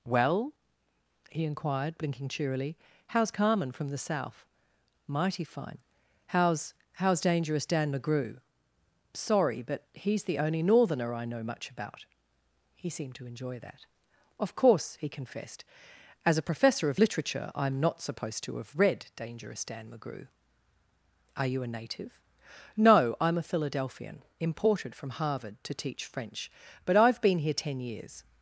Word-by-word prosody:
"Well," 150 - +2 0.8
he 160 +1 -4
inquired, 150 0 -3
blinking 140 -3 -5
cheerily, 140 +1 -3 0.3
"how's 225 -2 +2
Carmen 205 -9 +2
from 145 +3 -6
the 140 0 -5
South?" - - -6 0.6
"Mighty 175 +5 -1
fine. 150 - -11 0.5
How's 175 -4 +2 0.2
how's 185 -2 +2
Dangerous 165 -5 +1
Dan 155 -4 +1
McGrew? 140 -3 -1 0.7
Sorry, 195 - +2
but 140 +4 -6
he's 205 0 -1
the 145 - -2
only 160 +2 0
Northerner 170 - +5
I 120 0 -5
know 120 -1 -6
much 115 +1 -7
about." - - -11 0.7
He 180 - -7
seemed 150 -6 -7
to 125 0 -13
enjoy 125 +1 -9
that. - - -17 0.5
"Of 210 - -3
course," 235 - +5
he 150 - -6
confessed, 140 -4 -11 0.6
"as 170 -1 +6
a 160 -1 -2
professor 170 - +4
of 190 - 0
literature 205 -8 +2
I'm 135 -1 -1
not 165 +2 +1
supposed 110 -8 -6
to - - -6
have 105 - -11
read 195 +1 +3
Dangerous 115 0 -8
Dan 115 -1 -11
McGrew." 115 - -13 1.1
"Are 135 -1 0
you 130 0 -2
a - - -6
native?" 115 -1 -9 0.5
"No, 215 - +8
I'm 165 +1 +3
a 165 - -4
Philadelphian. 145 -6 -4 0.2
Imported 180 +5 +1
from 140 - -10
Harvard 130 -7 -4
to - - -5
teach - - -6
French. - - -8 0.3
But 180 - +3
I've 235 +2 +8
been 190 -6 +4
here 155 0 0
ten 140 -4 -3
years." 115 - -9
150 Hz, 150 wpm, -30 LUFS, 130-175 Hz, 1.1 s, No